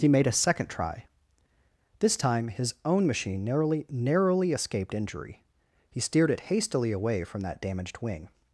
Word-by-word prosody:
He 150 - +7
made 140 -1 +6
a 125 - +3
second 170 - +3
try. - - -6 0.9
This 220 0 +4
time 120 -4 +1
his 115 +2 -3
own 185 +5 +3
machine 95 - -1
narrowly 155 +6 0
narrowly 180 +7 +2
escaped 105 -8 -2
injury; 105 -1 -8 0.5
he - - -7
steered 155 +9 +4
it - - -2
hastily 170 - 0
away 100 -3 -1
from 105 - -8
that 90 -3 -7
damaged 95 -2 -6
wing. 95 -8 -7
125 Hz, 160 wpm, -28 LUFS, 105-160 Hz, 0.9 s, He